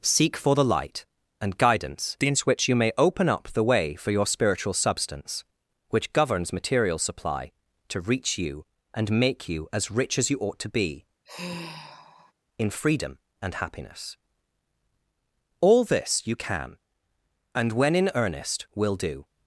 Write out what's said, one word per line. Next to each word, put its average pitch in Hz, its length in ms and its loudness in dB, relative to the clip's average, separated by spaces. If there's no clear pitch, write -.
Seek - 320 2
for 139 200 2
the 139 100 4
Light 78 400 -2
and 101 200 -4
Guidance 104 600 0
in 139 240 2
which - 240 2
you 127 80 4
may 113 220 4
open 175 320 4
up - 200 -2
the 113 140 0
way 104 300 2
for - 160 -4
your 101 160 2
Spiritual 101 480 0
Substance, - 680 -2
which - 220 0
governs 117 400 2
material 92 460 0
supply, - 540 -4
to 95 140 -6
reach 120 360 -2
you 76 280 -6
and 107 160 -2
make 123 360 0
you 80 260 -4
as 101 180 -4
rich 123 260 -2
as 123 120 0
you 131 100 0
ought 101 200 -4
to 107 100 -8
be, 82 340 -2
in 107 100 0
freedom 101 480 -2
and 92 140 -6
happiness. - 600 -10
All 226 260 8
this - 420 0
you 113 80 0
can, 76 420 -6
and 117 180 0
when 139 220 2
in 185 200 2
earnest, 90 600 -2
will 101 200 0
do. 73 300 -6